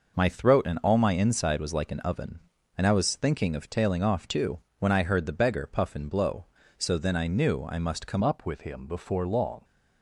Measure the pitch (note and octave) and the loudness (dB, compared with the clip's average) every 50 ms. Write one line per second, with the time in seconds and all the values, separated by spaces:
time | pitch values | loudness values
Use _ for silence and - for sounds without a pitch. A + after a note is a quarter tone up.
0 | _ _ _ F2+ F2+ F2+ - - - A#2+ C3+ C3+ - F2 F2 - - F#2+ A2 A2+ | _ _ _ 2 2 2 0 2 4 6 6 6 4 0 -4 0 2 4 4 4
1 | A#2 G#2 F2+ E2+ G2+ A#2 A#2 - - D#2+ D2+ D2+ D#2 D2+ D#2+ D#2 D2+ - D#2 - | 4 4 4 2 2 2 2 2 0 0 0 0 -2 -2 -2 -4 -2 -4 -6 -6
2 | - F2 F2 - - - - - - _ _ _ _ _ _ - F#2+ G2+ G#2 F#3+ | -4 -4 -4 -4 -8 -12 -12 -16 -20 _ _ _ _ _ _ 0 2 4 4 4
3 | - - - - - C#3 D3+ - A2 F2 D#2 D2 - - - A2+ A2 G#2 F#2 F2 | 2 0 -2 -2 -2 -2 0 0 -2 -2 -2 -4 -8 -4 -2 0 2 2 2 2
4 | F#2+ A2 G2+ F2 - _ - D3 C#3 D2 C#2+ E2 _ _ _ _ G2+ G2 G2+ F#2+ | 2 0 0 -2 -4 _ -2 -2 -2 -2 -4 -8 _ _ _ _ 0 2 2 2
5 | F2+ E2+ G2+ F2+ D#2 D#2+ D#2 - A#2 B2+ A2+ D2+ D2 - - - F#2+ - - D2+ | 2 2 0 0 0 -2 0 0 0 0 0 -2 -8 -4 -2 -2 -2 -2 -4 -8
6 | D2 D2 D#2 G2 F#2+ D#2 - - - _ _ _ _ _ _ _ - - F2+ E2 | -6 -4 -2 0 0 0 -2 -6 -14 _ _ _ _ _ _ _ -2 0 0 0
7 | D2+ F#2 F2+ E2+ E2 E2 F2 A#2+ D#3+ C#3+ E2 C2 - - - E2+ E2+ E2+ D#2+ - | 0 0 0 0 0 0 0 2 2 2 0 -2 -4 -6 -4 -2 -2 -2 -4 -4
8 | - - - G2 G#2 - - - - F2+ D2+ - - - C#2 C2 C2 C#2 E2+ F2 | -8 -4 -2 0 0 0 -2 -2 -6 -8 -8 -6 -8 -12 -10 -10 -10 -8 -10 -10
9 | - - G2 F#2 F2+ F2+ G2+ B2 G#2+ C2+ A#2 A2+ _ _ _ _ _ _ _ _ | -4 -4 -2 -2 -2 -2 -2 -2 -2 -4 -6 -12 _ _ _ _ _ _ _ _